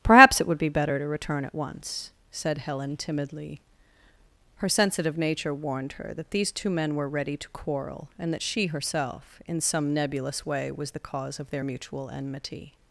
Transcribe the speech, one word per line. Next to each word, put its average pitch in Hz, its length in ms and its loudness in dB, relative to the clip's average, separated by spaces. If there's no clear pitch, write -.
"Perhaps 254 380 12
it 165 60 0
would 170 100 0
be 156 120 0
better 147 300 0
to 147 80 -4
return 147 380 -4
at - 100 -12
once," - 580 -8
said 151 280 -4
Helen 139 380 -6
timidly. 151 680 -6
Her 190 120 0
sensitive 180 480 2
nature 156 360 -2
warned 139 400 -4
her - 220 -10
that - 160 -10
these 202 200 0
two - 180 -4
men 156 260 0
were 143 120 -2
ready 143 300 -4
to - 120 -14
quarrel, - 600 -6
and 165 140 -2
that - 80 -4
she - 260 0
herself, 147 800 -4
in 170 140 -2
some 147 320 0
nebulous 143 520 -2
way, 139 260 -2
was 139 200 -8
the 151 80 -10
cause 135 400 -8
of 139 100 -10
their 139 140 -4
mutual 135 480 -6
enmity. 139 680 -10